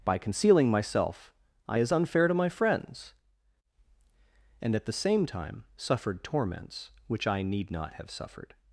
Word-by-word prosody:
By 95 0 +1
concealing 130 - +5
myself 105 -2 -1 0.3
I 110 +2 0
is 115 +1 +2
unfair 170 0 +4
to 175 - +1
my 180 0 +2
friends, 220 +4 -2 1.5
and 115 -1 -1
at 110 - -2
the 115 - -5
same 195 - +2
time 90 - -10
suffered - - -3
torments - - -5 0.2
which 110 -1 -3
I 100 -2 0
need 100 -1 -4
not 80 -2 -7
have - - -14
suffered. - - -13
115 Hz, 150 wpm, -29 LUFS, -, 1.5 s, concealing